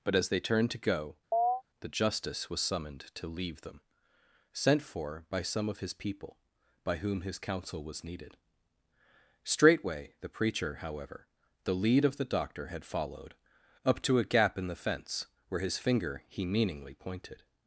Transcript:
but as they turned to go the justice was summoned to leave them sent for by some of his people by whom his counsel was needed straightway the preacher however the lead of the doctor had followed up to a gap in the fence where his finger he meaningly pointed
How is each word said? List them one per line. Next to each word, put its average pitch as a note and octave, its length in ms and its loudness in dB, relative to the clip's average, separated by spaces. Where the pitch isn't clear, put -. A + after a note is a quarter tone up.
but G2 120 2
as F#2 140 4
they F#2+ 100 2
turned A2+ 320 2
to - 60 -6
go D2+ 380 -2
the - 80 -8
justice - 600 -2
was E2+ 120 -4
summoned D2+ 540 -4
to - 120 -8
leave E2 360 -6
them - 180 -14
sent C#3+ 300 4
for D#2+ 480 -8
by F#2 140 -2
some G#2+ 260 -2
of G2 100 -6
his F#2 140 -6
people - 440 -8
by F2 140 -2
whom G2 240 -2
his F#2+ 160 -6
counsel F2+ 480 -6
was D#2 180 -10
needed E2+ 320 -10
straightway F#2+ 800 6
the D#2+ 80 -8
preacher - 460 -2
however D2+ 520 -8
the F#2 100 2
lead A#2 280 4
of C#3 140 2
the C3 80 -4
doctor D#2 440 -4
had E2 140 -8
followed D2 520 -6
up - 180 2
to B2+ 160 4
a A2 60 2
gap G#2+ 320 4
in F#2 100 -2
the F2 80 -4
fence - 520 -6
where F2 120 -2
his F#2 180 -2
finger F#2 500 0
he F#2+ 180 -4
meaningly E2 480 -2
pointed - 500 -10